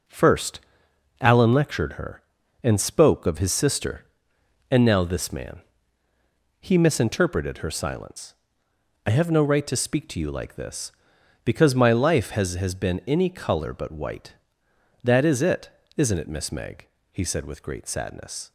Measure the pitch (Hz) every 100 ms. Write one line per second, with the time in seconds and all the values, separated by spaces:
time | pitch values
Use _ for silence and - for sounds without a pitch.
0 | _ - 160 82 - - _ _ _ _
1 | _ _ 120 120 113 131 147 - 78 -
2 | - - _ _ _ _ 120 104 - -
3 | 147 87 95 80 92 - 143 - 71 -
4 | _ _ _ _ _ _ _ 127 120 98
5 | 87 90 - 73 64 85 _ _ _ _
6 | _ _ _ _ _ _ - 180 165 -
7 | 117 - 180 82 71 67 80 - 76 62
8 | 50 - - _ _ _ _ _ _ _
9 | - 117 170 160 147 147 143 127 - 156
10 | - 90 76 67 60 - 57 - - _
11 | _ _ _ _ - - 160 127 120 117
12 | 147 156 - - 92 90 98 95 95 90
13 | - 156 185 180 - 85 65 64 73 78
14 | 65 - - _ _ _ _ _ _ _
15 | 120 123 156 123 170 - - _ _ -
16 | 131 90 - 76 - 71 50 - _ _
17 | _ - 92 - 71 71 - 62 - -
18 | 52 - - - -